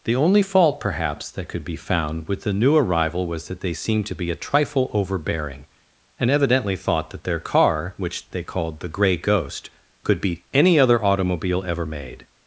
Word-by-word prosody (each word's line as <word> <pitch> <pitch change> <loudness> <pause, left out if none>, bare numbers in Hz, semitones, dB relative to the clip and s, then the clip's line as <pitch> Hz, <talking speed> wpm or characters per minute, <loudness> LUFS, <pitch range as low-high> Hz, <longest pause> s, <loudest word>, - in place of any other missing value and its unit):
The 115 - 0
only 180 +10 +5
fault 190 -7 +4
perhaps - - -3
that - - -8
could - - -7
be - - -6
found 80 -2 -3
with 100 - -3
the 105 - -1
new 130 +10 +4
arrival 90 - +1
was 85 -1 -6
that 90 -1 -7
they 90 -2 -3
seemed 110 +3 -1
to 95 - -5
be 85 -1 -3
a - - -2
trifle 145 -2 +1
overbearing, 80 -8 -3 0.5
and 125 - +2
evidently 130 -8 +2
thought 80 -2 -2
that - - -13
their - - -2
car, 80 +4 +2
which 90 -2 -6
they - - -5
called 80 -2 -5
the - - -7
"Gray 95 +2 +2
Ghost," 85 -5 -1 0.3
could - - +1
beat 90 -3 -3
any 160 +3 +6
other 120 -4 +5
automobile 95 -2 0
ever 85 -1 -3
made. 75 -5 -10
95 Hz, 195 wpm, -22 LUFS, 85-120 Hz, 0.5 s, any